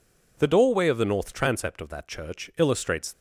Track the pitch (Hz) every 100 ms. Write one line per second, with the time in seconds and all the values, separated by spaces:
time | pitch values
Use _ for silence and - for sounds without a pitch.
0 | _ _ _ _ 147 170 254 196 175 117
1 | 104 101 - - 135 113 85 - 76 76
2 | - - 80 - - - 156 120 - 82
3 | - -